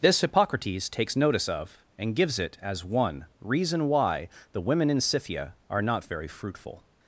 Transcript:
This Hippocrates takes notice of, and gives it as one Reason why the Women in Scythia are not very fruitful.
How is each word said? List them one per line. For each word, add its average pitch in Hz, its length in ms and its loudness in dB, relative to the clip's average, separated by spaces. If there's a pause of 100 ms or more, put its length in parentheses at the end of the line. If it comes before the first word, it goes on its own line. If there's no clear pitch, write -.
This 185 200 6
Hippocrates 120 680 0
takes - 260 -2
notice 139 320 2
of, 78 300 -6 (180)
and 110 200 -2
gives 131 240 2
it 87 200 -4
as 95 240 -6
one 90 440 -2 (140)
Reason 156 480 0
why 90 400 0 (240)
the 101 80 -2
Women 147 280 2
in 139 120 2
Scythia 73 540 -2 (140)
are 101 140 0
not 110 220 0
very 80 240 -6
fruitful. - 560 -12 (240)